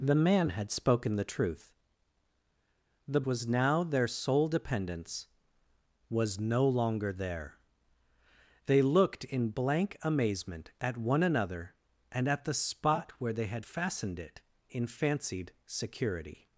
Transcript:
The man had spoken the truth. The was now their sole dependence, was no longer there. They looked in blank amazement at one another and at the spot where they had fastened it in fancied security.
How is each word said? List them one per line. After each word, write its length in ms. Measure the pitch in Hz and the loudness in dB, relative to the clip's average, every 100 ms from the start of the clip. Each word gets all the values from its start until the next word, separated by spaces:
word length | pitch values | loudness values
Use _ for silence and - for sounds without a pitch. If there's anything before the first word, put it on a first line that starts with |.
The 120 | 139 | 4
man 340 | 151 165 196 165 | 4 6 4 2
had 220 | 90 101 | -2 -4
spoken 440 | - - 120 110 | 0 4 4 2
the 80 | 104 | -2
truth. 500 | 98 - 98 78 - _ _ _ _ _ _ _ _ _ _ _ _ _ - | -2 0 -2 -2 -14 _ _ _ _ _ _ _ _ _ _ _ _ _ -2
The 140 | 143 135 | 0 0
was 200 | 120 117 | -2 0
now 380 | 123 135 156 | 2 4 2
their 240 | 175 139 117 | 2 2 0
sole 400 | - - 139 156 | -2 0 2 2
dependence, 800 | 156 - 113 90 85 82 - - _ _ _ _ _ _ _ _ | 0 -2 -2 -2 -6 -8 -12 -12 _ _ _ _ _ _ _ _
was 320 | 113 113 95 | -2 0 -2
no 260 | 110 120 135 | 0 2 4
longer 460 | 123 117 110 101 | 2 0 0 -2
there. 440 | 92 92 85 73 - _ _ _ _ _ _ _ _ _ _ | -4 -4 -4 -8 -16 _ _ _ _ _ _ _ _ _ _
They 160 | - 139 | 2 4
looked 460 | 135 170 190 - - | 6 6 4 0 -6
in 240 | 127 117 | -2 -2
blank 480 | 107 127 156 196 - | 0 0 0 0 -2
amazement 680 | 156 151 113 98 - 82 - _ | -2 2 2 0 -6 -10 -14 _
at 160 | 123 120 | -6 -4
one 260 | 113 143 | 0 2
another 520 | 180 139 95 87 87 _ _ _ _ | 2 2 0 -6 -10 _ _ _ _
and 200 | 127 127 | -2 -2
at 160 | 143 - | -2 -2
the 80 | |
spot 580 | 139 - - 151 160 - - | -4 -4 0 0 0 -2 -6
where 160 | 120 | -4
they 140 | 113 107 | -2 -4
had 180 | 117 | -4
fastened 560 | - - 180 - 104 87 | -8 -6 -4 -4 -4 -6
it 220 | 78 - _ _ _ | -10 -16 _ _ _
in 160 | 127 120 | -4 -4
fancied 680 | - 147 147 - 92 87 _ - | -2 0 0 -4 -8 -8 _ -10
security. 840 | - 113 - 117 85 73 - _ | -8 -8 -2 -2 -2 -8 -16 _